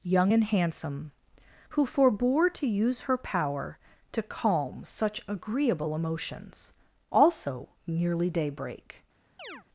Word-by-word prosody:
Young 185 +2 +4
and 225 -1 +5
Handsome, 160 -7 -1 0.6
who 290 -2 +2
forbore 270 - +4
to 285 - -2
use 235 +3 +1
her 260 -1 +1
power 150 - -3 0.3
to 225 - -1
calm 175 - -1
such 215 +2 -2
agreeable 205 - -1
emotions, 165 +1 -5 0.4
also 140 - +4 0.2
nearly 170 +1 0
daybreak. 155 -5 -5
195 Hz, 105 wpm, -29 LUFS, 160-240 Hz, 0.6 s, and